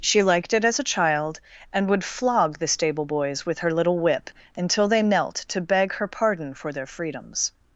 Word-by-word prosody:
She 210 -1 +5
liked 175 -2 +2
it 225 0 +3
as 230 +4 +3
a - - -1
child, 160 - +1 0.3
and 195 0 0
would 200 -1 +2
flog 235 -10 +1
the 165 - -4
stable 155 -1 +1
boys 145 -2 -3
with 165 -3 -3
her 170 -1 0
little 170 +2 +1
whip 170 - 0 0.3
until 180 +4 +2
they 220 0 +4
knelt 205 -3 +2
to 190 - -2
beg 190 +2 +2
her 205 - -3
pardon 180 -10 -2
for 150 0 -8
their 135 -2 -7
freedoms." 150 -5 -4
175 Hz, 200 wpm, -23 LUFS, 155-200 Hz, 0.3 s, She